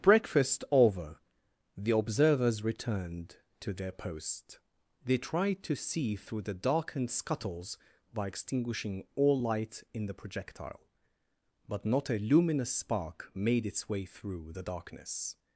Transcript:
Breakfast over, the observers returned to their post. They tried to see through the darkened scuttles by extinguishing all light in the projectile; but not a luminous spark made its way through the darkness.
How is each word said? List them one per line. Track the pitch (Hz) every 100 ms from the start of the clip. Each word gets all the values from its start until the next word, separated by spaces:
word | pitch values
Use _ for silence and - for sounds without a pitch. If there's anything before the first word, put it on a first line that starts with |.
Breakfast | 185 214 - 151 131 - -
over, | 139 117 92 78 82 _ _ _ _ _ -
the | 104
observers | 110 110 107 156 139 120 107
returned | 110 113 - 101 87 85 85 - _ _
to | -
their | 95 95
post. | - 92 78 - - _ - _ _ _ _
They | 123 127
tried | - 165 196 196
to | - 147
see | - 165 120 101
through | - 110
the | 101
darkened | 92 127 160 151 139 120
scuttles | - - 160 104 85 95 - _ _ _
by | 113 98
extinguishing | - - 131 120 113 104 95 - -
all | 143 135
light | 120 110 107 - -
in | 113 101
the |
projectile; | 98 101 101 - - 85 - _ _ _ _ _ _ _ _ -
but | 104
not | 110 131 -
a | 110
luminous | 104 151 170 147 120
spark | - - 107 80 - -
made | 95 107 120 107
its | - -
way | 101 92
through | - 101 90 80
the | 87
darkness. | 90 87 - - - - - - _